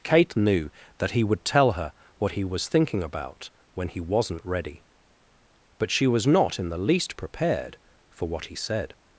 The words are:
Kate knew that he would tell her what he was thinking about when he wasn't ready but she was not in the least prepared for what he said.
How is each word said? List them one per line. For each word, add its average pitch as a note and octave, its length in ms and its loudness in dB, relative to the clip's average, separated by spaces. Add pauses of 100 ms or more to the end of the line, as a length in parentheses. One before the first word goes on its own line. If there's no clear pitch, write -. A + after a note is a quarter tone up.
Kate E3 320 4
knew G2 340 2 (280)
that - 140 -2
he A#2 120 2
would G#2 220 0
tell C3+ 280 4
her E2 180 -6 (260)
what G2+ 160 -2
he G2 100 -4
was F#2 240 -4
thinking D3+ 360 0
about D2 460 -10 (240)
when F2+ 140 -6
he F2 140 -8
wasn't F2+ 440 -2
ready F2 400 -6 (960)
but G#2+ 100 -2
she - 160 0
was A#2 220 2
not D#3 320 4
in F2 100 -2
the E2+ 80 -6
least D3 380 0
prepared F#2+ 640 -4 (340)
for - 160 -8
what E2 180 -6
he - 100 -16
said. G#2+ 380 -6 (240)